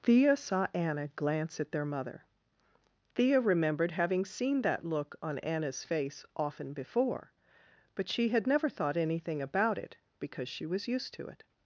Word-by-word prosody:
Thea 260 +4 +8
saw 195 -10 0
Anna 150 -4 -1
glance 155 +2 -1
at 150 - -3
their 150 -2 -1
mother. 140 -4 -6 0.9
Thea 260 +2 +6
remembered 170 -6 +3
having 180 +3 +1
seen 260 +7 0
that - - +1
look 155 -3 -3
on 150 -3 -4
Anna's 155 -4 -3
face 145 -4 -3
often 145 -2 -4
before, 235 - -1 0.6
but 195 -2 -4
she 235 -1 +2
had 235 +2 +2
never 295 +3 +4
thought 145 - -2
anything 165 -2 -1
about 195 +10 +2
it - - -9 0.2
because 125 - -6
she - - -6
was 190 +5 -3
used 255 +1 -2
to - - -9
it. - - -15
165 Hz, 165 wpm, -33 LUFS, 150-235 Hz, 0.9 s, Thea